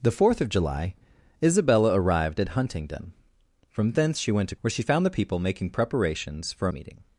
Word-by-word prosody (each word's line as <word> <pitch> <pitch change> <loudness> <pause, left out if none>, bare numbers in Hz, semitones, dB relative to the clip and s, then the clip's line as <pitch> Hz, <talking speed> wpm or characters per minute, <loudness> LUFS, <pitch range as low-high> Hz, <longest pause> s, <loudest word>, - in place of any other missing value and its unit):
The 115 - +4
fourth 220 - +3
of - - 0
July, 85 -1 -2 0.5
Isabella 160 - +5
arrived 85 -5 +1
at 100 -2 0
Huntingdon; 95 - -5 0.6
from 110 +1 -1
thence 155 +4 +1
she 155 -7 -1
went 100 -3 0
to 95 - -8
Where 115 - -1
she 120 - -2
found 155 +9 +2
the 190 - -1
people 100 -4 -1
making 95 0 -3
preparations 80 - -2
for - - -4
a - - -1
meeting. - - -16
100 Hz, 190 wpm, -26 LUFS, 90-130 Hz, 0.6 s, Isabella